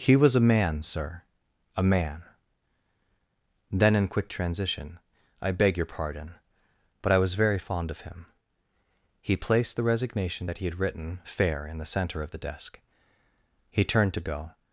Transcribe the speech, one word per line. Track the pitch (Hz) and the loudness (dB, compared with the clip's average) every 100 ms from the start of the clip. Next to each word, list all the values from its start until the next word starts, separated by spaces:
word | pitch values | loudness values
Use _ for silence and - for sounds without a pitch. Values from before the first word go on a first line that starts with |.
He | - | 6
was | 135 143 | 6 8
a | 120 | 6
man, | 117 110 90 78 | 6 4 2 0
sir | - 82 73 85 _ _ _ _ _ - | -4 -4 -6 -10 _ _ _ _ _ 0
a | |
man!" | 95 95 78 78 - _ _ _ _ _ _ _ _ _ _ _ _ _ _ | 2 2 0 -8 -18 _ _ _ _ _ _ _ _ _ _ _ _ _ _
Then, | 95 107 | 2 4
in | 107 98 | 4 0
quick | - - | -2 -6
transition: | - 87 87 95 - 73 85 _ _ _ _ | -6 -4 -2 -4 -6 -10 -16 _ _ _ _
"I | 95 | -6
beg | 90 101 90 | 2 2 2
your | |
pardon. | 82 - 78 73 80 82 _ _ _ _ _ _ | -6 -4 -6 -6 -12 -16 _ _ _ _ _ _
But | 95 | 2
I | 95 | 2
was | 92 | 2
very | 92 110 98 | 2 0 0
fond | - 90 82 | -4 -6 -4
of | 78 | -8
him." | 85 82 85 _ _ _ _ _ _ _ _ _ | -12 -16 -20 _ _ _ _ _ _ _ _ _
He | - 95 | -4 -2
placed | - 117 117 | 2 2 2
the | - | -2
resignation | 117 117 123 104 92 - | 0 0 -2 -2 -4 -4
that | 87 87 | -8 -4
he | 90 | -6
had | 87 | -2
written | 92 82 80 90 | -4 -4 -10 -10
fair | - - 92 73 76 | -12 0 0 0 -6
in | 80 | -8
the | |
center | 78 98 87 80 | -2 -2 -2 -4
of | 76 | -8
the | - | -8
desk. | 73 76 - - _ _ _ _ _ _ _ _ _ | -10 -8 -14 -14 _ _ _ _ _ _ _ _ _
He | - | -2
turned | 98 113 101 | 2 2 2
to | 90 | 0
go. | 82 73 80 _ _ | -6 -8 -10 _ _